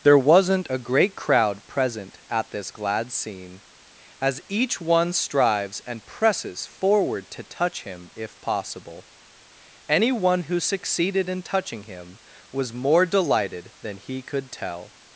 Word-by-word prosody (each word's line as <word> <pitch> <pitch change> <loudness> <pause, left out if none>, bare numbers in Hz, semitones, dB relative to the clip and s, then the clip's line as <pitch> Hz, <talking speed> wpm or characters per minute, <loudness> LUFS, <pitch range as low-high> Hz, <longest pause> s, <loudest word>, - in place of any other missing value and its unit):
There 145 0 +10
wasn't 185 +6 +5
a 130 0 -2
great 130 - +2
crowd 105 -2 +2
present 115 -7 -3
at 115 -1 -2
this 100 -2 -6
glad 105 +3 -3
scene, 95 -5 -6 0.6
as 135 0 0
each 230 +5 0
one 170 +1 +2
strives 105 - +1
and 120 -3 -10
presses 220 -2 -1
forward 200 +1 0
to - - -10
touch 175 0 -3
him 90 -2 -12
if 110 -1 -10
possible. - - -6 0.8
Any 205 +12 +4
one 180 -6 +2
who 175 +2 -1
succeeded 190 0 0
in 185 0 -3
touching 175 - -4
him 90 -1 -15 0.3
was 130 -3 -3
more 145 +9 +4
delighted 170 - 0
than 105 -3 -8
he 130 +7 -8
could 135 0 -6
tell. 85 0 -8
135 Hz, 145 wpm, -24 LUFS, -, 0.8 s, There